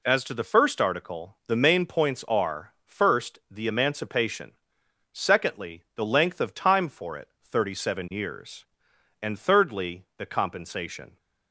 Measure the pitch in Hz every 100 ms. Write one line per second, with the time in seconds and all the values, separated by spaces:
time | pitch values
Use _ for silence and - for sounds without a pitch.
0 | 123 131 - 117 107 214 277 - 101 87
1 | - 85 90 _ - 117 147 180 180 -
2 | 147 127 - 107 85 76 - _ _ -
3 | 202 151 - - _ 98 110 110 139 143
4 | - 127 113 - 62 _ _ _ _ _
5 | _ - - 202 - - 90 85 _ -
6 | 107 131 175 - 113 - 185 190 165 -
7 | 87 73 - _ _ 120 98 92 110 95
8 | 87 101 95 53 - - _ _ _ _
9 | _ _ 107 101 - 202 180 101 90 87
10 | _ _ 101 - 95 90 85 98 87 -
11 | 64 _ _ _ _